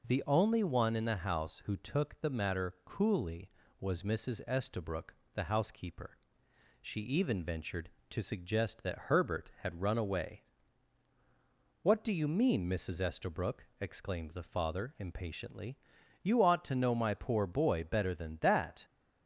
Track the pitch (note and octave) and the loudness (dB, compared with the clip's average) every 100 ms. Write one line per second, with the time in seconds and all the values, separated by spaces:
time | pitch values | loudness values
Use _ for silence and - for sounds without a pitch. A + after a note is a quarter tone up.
0 | A#2 C3 - C#3+ G#3+ A3+ G3 B2 A2+ A2+ | 0 0 4 4 6 2 2 4 4 2
1 | A2+ G#2 F#2+ E2 D#2+ - - G2 - D3 | 0 0 2 0 0 -6 -4 -4 -2 -2
2 | D3 - D3+ B2 G2+ F#2+ F#2 - - - | -2 -4 0 2 4 2 0 -4 -18 2
3 | G#3+ F#3+ F2 E2+ F#2+ _ _ _ F#2+ F2 | 4 4 2 -4 -10 _ _ _ -2 0
4 | G2+ A2 - A2+ - C3 - - E2 D#2+ | 0 0 -2 -4 -2 -4 -2 -6 -4 -6
5 | - _ _ - D#2+ A2 G#2+ - F2+ - | -6 _ _ -6 0 0 0 -6 -10 -10
6 | - - _ _ _ _ _ _ - A2+ | -14 -14 _ _ _ _ _ _ -8 -6
7 | A2 D3 F3 G2 E2 E2 - F2 E2 _ | 0 0 2 0 -2 -4 -4 -8 -8 _
8 | _ - - G2 F2+ A2 A2+ - F#2 - | _ -6 -4 -6 -2 0 0 -2 -6 -6
9 | - E3 A#2 D#2+ - - F#2 E2+ G2 A#2 | 2 2 2 -4 -6 -8 -8 -2 0 0
10 | G2+ F#2+ E2 - _ _ _ _ _ _ | 0 -2 -2 -10 _ _ _ _ _ _
11 | _ _ _ _ _ _ _ _ F3 A3 | _ _ _ _ _ _ _ _ 2 2
12 | A3+ F3+ D3 F3 B3+ C3+ F2 F#2 - F2 | 2 0 0 2 4 2 2 -2 -2 -2
13 | F#2 - F#2 D#2+ F#2 - - _ G2+ - | -2 -2 -8 -2 -4 -4 -16 _ -8 -6
14 | - F2 D#2+ F2 - F2+ E2 E2+ B2 - | -4 -6 -6 -10 -6 -2 -2 -2 -6 -8
15 | F#2+ - F2+ - - G#2 G2+ C#3 _ - | -8 -6 -8 -8 -10 -10 -12 -12 _ -20
16 | _ _ F3+ A#3+ F3+ F3 - B2+ B2+ A#2 | _ _ 0 4 6 4 0 0 2 2
17 | A2+ G#2 - A2+ F#2+ G#2 D#3 E2+ D#2+ A2 | 0 0 0 0 0 0 2 0 0 0
18 | F#2 E2+ E2 D#2+ E3 G3 E2 - - _ | 0 -4 -6 0 2 2 0 -12 -20 _
19 | _ _ | _ _